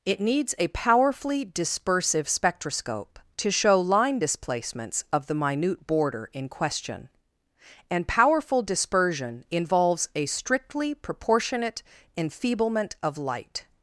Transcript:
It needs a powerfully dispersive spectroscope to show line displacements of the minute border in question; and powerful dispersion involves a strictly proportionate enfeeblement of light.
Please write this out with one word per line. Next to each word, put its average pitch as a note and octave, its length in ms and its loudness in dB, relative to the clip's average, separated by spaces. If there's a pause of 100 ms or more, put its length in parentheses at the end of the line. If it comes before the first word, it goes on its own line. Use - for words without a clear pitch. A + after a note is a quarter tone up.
It G3 160 0
needs A#3+ 380 0
a A#3+ 120 0
powerfully C4+ 760 2
dispersive F3 800 -2
spectroscope - 920 -4 (180)
to G3+ 140 -2
show G3 280 6
line G#3+ 400 2
displacements B2 840 -4 (100)
of C#3+ 140 -2
the D3+ 80 -2
minute D3+ 520 -2
border C#3 460 0
in C3+ 160 -8
question; - 600 -6 (800)
and F3 160 0
powerful C4+ 560 4
dispersion E3+ 880 0
involves F3 640 2
a D3 120 0
strictly D4 680 -4
proportionate - 880 -2 (340)
enfeeblement A3 840 -2
of D3 160 -4
light. B2+ 480 -8 (160)